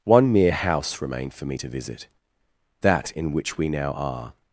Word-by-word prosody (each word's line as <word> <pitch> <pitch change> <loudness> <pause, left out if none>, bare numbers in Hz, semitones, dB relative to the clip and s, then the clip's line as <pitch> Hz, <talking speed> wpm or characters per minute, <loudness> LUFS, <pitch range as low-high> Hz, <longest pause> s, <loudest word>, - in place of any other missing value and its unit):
One 120 +3 +7
mere 95 -4 +6
house 75 - -1
remained 65 0 -6
for - - -11
me 70 -1 -5
to - - -7
visit, 65 +1 -9 0.7
that - - +3
in 80 -1 -4
which 80 - -3
we 80 - 0
now 70 -2 -2
are. 65 -3 -7
75 Hz, 185 wpm, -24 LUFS, 65-85 Hz, 0.7 s, One